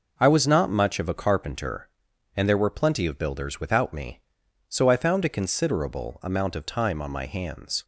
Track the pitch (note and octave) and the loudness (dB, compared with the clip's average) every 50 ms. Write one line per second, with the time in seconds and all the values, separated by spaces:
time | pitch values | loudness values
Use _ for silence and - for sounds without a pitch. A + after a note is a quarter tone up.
0 | _ _ _ _ B2 C#3 D#3 D#3 C3 C#3 D3+ D#3+ F#3 - G#2 G2+ G2+ G2 - - | _ _ _ _ 6 6 6 6 4 4 4 4 4 2 2 2 2 2 0 -2
1 | F2 E2+ E2 - - G#2 G2+ F#2 - D#2 C2+ - D2 C2 G#1+ - - _ _ _ | -4 -4 -4 -2 2 2 2 2 0 -6 -8 -6 -6 -6 -6 -8 -12 _ _ _
2 | _ _ _ _ _ _ _ G2+ G2 G2+ G#2 G2+ G#2 G2+ - - - D#3 D#3 - | _ _ _ _ _ _ _ 0 2 4 4 4 2 0 0 0 0 0 0 0
3 | F2+ D#2+ C#2+ - D#2+ D2 C#2 C#2+ C#2 C#2+ - - D#2+ D2 A2 A#2 C3 - - D2+ | -2 -2 -2 -2 -4 -4 -4 -4 -6 -8 -6 -8 -2 0 2 2 2 0 -6 -10
4 | C2+ B1 - _ _ _ _ _ _ _ _ _ _ _ - - C3 B2+ B2+ B2 | -10 -10 -12 _ _ _ _ _ _ _ _ _ _ _ -2 2 4 4 4 4
5 | - E3 F3+ G3 F3+ D#3 - G#2+ F#2+ F2+ - - E3 E3 - E2 C#2+ C2+ - C2+ | 2 0 0 0 0 -2 -2 -2 -2 -2 -2 -2 -2 0 0 -2 -2 -4 -4 -6
6 | A#1 A#1+ - - - F#2 F#2+ F#2+ G2 F#2 D#2+ E2 - - - A#2+ A#2 G#2 E2 D2+ | -8 -8 -10 -8 -6 -4 -2 0 -2 -2 -4 -6 -8 -6 -4 -2 -2 0 -2 -2
7 | D2 C#2+ C#2 C2+ C2+ C2 - F#2 F#2 D#2+ - - - - - - - | -6 -6 -6 -6 -6 -6 -6 -6 -6 -6 -8 -10 -10 -8 -8 -8 -6